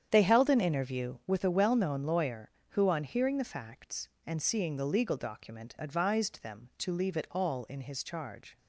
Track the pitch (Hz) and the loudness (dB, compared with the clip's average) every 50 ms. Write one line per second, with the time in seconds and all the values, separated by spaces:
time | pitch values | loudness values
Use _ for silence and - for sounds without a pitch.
0 | _ _ - 214 196 175 226 240 269 262 277 247 190 175 151 135 131 123 131 127 | _ _ 6 6 8 8 6 6 8 6 6 4 4 2 2 0 -2 -2 -2 -4
1 | 123 123 127 - _ - 190 185 - 185 175 190 202 220 254 247 196 151 143 139 | -4 -4 -6 -8 _ -2 0 2 2 2 4 4 4 4 4 2 2 2 0 -2
2 | 139 151 165 170 160 131 117 110 107 _ _ _ _ _ - 202 202 190 165 151 | -2 0 0 0 0 0 -4 -8 -12 _ _ _ _ _ 0 2 2 2 2 0
3 | 151 127 - 240 254 269 277 277 247 - - 143 113 113 117 _ - _ - - | -2 -2 -2 0 0 0 0 -2 -4 -4 -6 -10 -10 -10 -16 _ -16 _ -10 -10
4 | - _ _ _ _ - 165 156 - - - 220 185 160 147 135 139 139 160 226 | -10 _ _ _ _ -6 -4 -2 -2 -2 0 0 0 -2 -2 -2 -2 0 2 0
5 | 247 - 156 - - 113 107 - - - 113 113 113 117 - - 139 143 135 170 | 2 0 -2 -2 -4 -8 -8 -10 -14 -14 -12 -12 -14 -14 -10 -10 -10 -4 -2 0
6 | 175 196 214 220 214 - - - - 113 107 104 120 123 _ - - 190 175 175 | 0 2 2 0 0 -2 -6 -10 -12 -12 -12 -12 -16 -20 _ -8 -6 -4 -2 -2
7 | 190 190 160 165 - _ - 185 190 165 135 127 120 - 143 135 120 127 139 - | -2 -2 -2 -4 -6 _ -2 -2 0 0 -2 -4 -6 -8 -10 -10 -8 -8 -8 -10
8 | - - - 165 147 113 101 107 - - - _ _ | -8 -8 -8 -8 -8 -10 -12 -14 -18 -20 -20 _ _